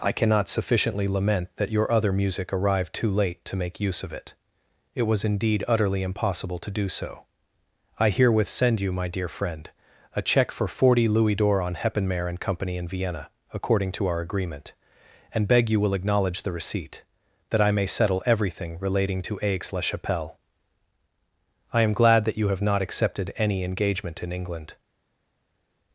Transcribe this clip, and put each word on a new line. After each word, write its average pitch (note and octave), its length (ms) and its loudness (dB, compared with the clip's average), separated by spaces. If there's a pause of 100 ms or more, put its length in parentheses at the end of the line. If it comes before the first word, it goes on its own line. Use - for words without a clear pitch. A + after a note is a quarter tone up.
I G2+ 80 0
cannot G#2+ 380 2
sufficiently A2 580 0
lament G2 500 0
that G2+ 140 -2
your G#2+ 200 0
other G#2+ 200 2
music F#2+ 400 0
arrived F#2+ 400 0
too A2 200 -2
late F#2+ 340 -2
to - 100 -4
make F2+ 240 -4
use G2 220 0
of E2+ 100 -8
it. - 220 -14 (640)
It B2+ 80 -2
was A2 200 0
indeed G#2+ 440 0
utterly G2+ 340 2
impossible F#2+ 580 -2
to - 120 -8
do G2+ 180 -2
so. - 340 -6 (760)
I A2 100 4
herewith A2 380 4
send A#2 340 2
you, G2 100 -2
my F2+ 160 -2
dear F2+ 200 -4
friend, E2+ 420 -6 (460)
a G#2+ 80 -2
check - 280 2
for - 160 -2
forty A#2+ 400 4
Louis G#2+ 280 4
d'or G2+ 260 2
on F2+ 140 -2
Heppenmayer F#2 520 -2
and F2 120 -6
Company F#2 380 -4
in F2 100 -4
Vienna, F2+ 420 -6 (240)
according G2+ 400 0
to G2 140 -2
our E2+ 140 -2
agreement, E2+ 520 -6 (600)
and G#2+ 140 2
beg B2 220 4
you A2 100 4
will G2+ 140 2
acknowledge G2 480 0
the G2 100 -4
receipt, E2 520 -4 (480)
that G#2+ 100 2
I G#2 80 4
may G2+ 160 2
settle F#2+ 400 2
everything F#2 540 -2
relating F#2+ 440 -2
to - 200 -6
Aix G2 300 -2
la F#2 80 -4
Chapelle. F2 560 -4 (1400)
I A#2 80 4
am A2 100 4
glad A2+ 320 6
that G#2+ 140 -2
you G#2+ 100 0
have G2 140 0
not G2+ 200 2
accepted F#2+ 560 -2
any G2+ 280 0
engagement F#2 580 -2
in F2 80 -6
England. F2 440 -8 (1200)